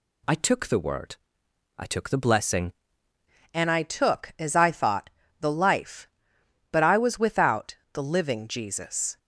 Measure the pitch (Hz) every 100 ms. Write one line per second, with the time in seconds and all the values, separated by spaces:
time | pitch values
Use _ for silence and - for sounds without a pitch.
0 | _ _ - 156 - 247 - 110 76 69
1 | - - _ _ _ _ _ - 92 92
2 | - 135 127 110 - 92 87 - _ _
3 | _ _ _ _ _ 165 165 165 156 -
4 | 240 - - - 156 170 170 - 113 101
5 | - _ _ _ 151 156 190 135 - -
6 | - _ _ _ _ _ _ 160 156 202
7 | 240 220 214 - 156 107 - - _ -
8 | 139 175 147 110 110 123 104 95 - -
9 | - -